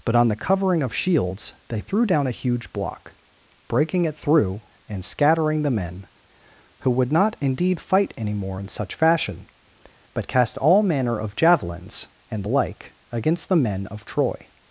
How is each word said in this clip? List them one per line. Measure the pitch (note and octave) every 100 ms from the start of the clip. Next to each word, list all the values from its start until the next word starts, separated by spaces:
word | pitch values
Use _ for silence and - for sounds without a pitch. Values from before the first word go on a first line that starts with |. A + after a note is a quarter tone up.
But | -
on | A#2 A#2+
the |
covering | G#2 - F#3+ F#3+ E3+
of | C3
shields | - F#3 D#3+ F2+ G2 - - _
they | A2
threw | - G#3
down | A3+ D#3 C3+
a |
huge | A#2+ B2+ B2 -
block, | G2+ F2+ - - - _ _ _ _ _
breaking | A#2 D#3 F3+
it | E3+ D3+
through | - D#3 F#2+ G2+ - _ -
and | G2
scattering | F2+ - C#3+ E3 D3+ D#3
the | D3
men, | A2+ F2 F2 F#2+ _ _ _ - - _ _
who | C3
would | B2 B2+
not | D#3 G#3+ -
indeed | C#3 C3 F3+ F3+
fight | - F#3+ G3+ -
any | G#2+
more | G#2 F#2+ F#2+
in | G2
such | - G2+
fashion, | - D#3+ E3+ - F2+ - _ _ _ - _ _
but | - G#2
cast | B2+ A#2+ -
all | C#3 G3
manner | G#3 C#3+ A#2+ A2+
of | G#2
javelins | - D#3+ E3+ F2 E2+ F#2 - - _ _
and | G#2+
the | G2+
like | C3+ F2+ F#2 - _ _
against | A#2+ C3 E3+ -
the | F3
men | A#2 F#2+ G2
of | G#2+
Troy. | - - B2+ - - _ _